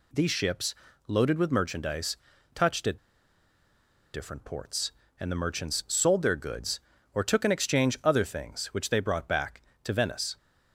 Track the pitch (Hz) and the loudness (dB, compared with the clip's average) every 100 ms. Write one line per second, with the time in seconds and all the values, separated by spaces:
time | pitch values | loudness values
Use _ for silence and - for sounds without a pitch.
0 | _ - 170 - 92 92 - - - _ | _ 0 0 2 0 0 -6 -8 -20 _
1 | - 104 127 156 175 120 90 85 78 76 | 0 4 4 2 2 2 2 -2 -4 -4
2 | - - _ _ _ - 170 - 110 82 | -6 -8 _ _ _ 0 0 2 -4 -4
3 | _ _ _ _ _ _ _ _ _ _ | _ _ _ _ _ _ _ _ _ _
4 | _ 76 - 73 - 76 - - - _ | _ -12 -10 -14 -10 -10 -8 -6 -6 _
5 | _ _ 90 87 85 - 82 - - - | _ _ -4 -2 -2 -4 -6 -6 -4 2
6 | 165 190 139 80 65 58 60 - _ _ | 4 4 2 0 -4 -8 -6 -8 _ _
7 | _ 104 - 214 214 185 - 139 131 - | _ -2 2 2 2 0 2 4 4 2
8 | 156 139 98 80 64 - - 98 - 110 | 2 4 2 -4 -8 -10 -6 -6 0 0
9 | 101 85 - 80 69 - _ _ - 104 | 2 -2 0 -2 -2 -10 _ _ -4 0
10 | 110 - - - _ _ _ | 0 -2 -8 -8 _ _ _